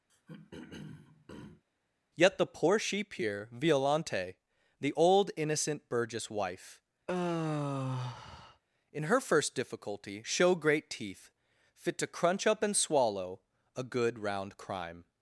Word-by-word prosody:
Yet 190 +2 +6
the 180 - +3
poor 175 +5 +2
sheep 205 -2 -2
here, 105 0 -4
Violante, 140 - +1 0.4
the 140 +2 -1
old 185 +5 +6
innocent 155 -1 -1
burgess 120 -2 -3
wife, 95 -4 -7 2.1
In 150 +1 -6
her 240 +11 +4
first 255 - +2
difficulty 105 -4 -8
show 180 +8 +4
great 155 -3 +1
teeth 100 -6 -10 0.4
Fit - - -5
to - - 0
crunch 175 +5 0
up 215 0 +3
and 205 -2 +2
swallow 100 - +2 0.3
a 125 - -5
good 120 -2 -1
round 100 -2 -5
crime. 85 -3 -9
135 Hz, 110 wpm, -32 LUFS, 105-170 Hz, 2.1 s, Yet